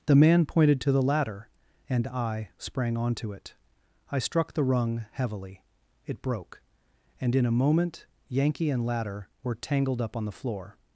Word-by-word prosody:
The 145 - +7
man 165 +4 +8
pointed 150 -3 +5
to 140 - +2
the 135 0 +4
ladder, 130 -7 0 0.4
and 120 -3 0
I 115 -4 -4
sprang 120 -3 -3
onto 115 -2 -2
it. 100 - -13 0.6
I 140 - 0
struck 165 +6 0
the 150 - +1
rung 120 -3 +1
heavily; 100 -6 -6 0.4
it - - -7
broke, 120 -9 -5 0.6
and 125 -1 +1
in 130 -2 +4
a 120 - +1
moment 155 +7 +2 0.2
Yankee 145 +4 +1
and 125 -4 0
ladder 105 -5 -4
were 120 -2 -2
tangled 135 +1 -1
up 115 0 -4
on 110 - -3
the 105 - -4
floor. 105 -3 -7
125 Hz, 170 wpm, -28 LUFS, 115-140 Hz, 0.6 s, man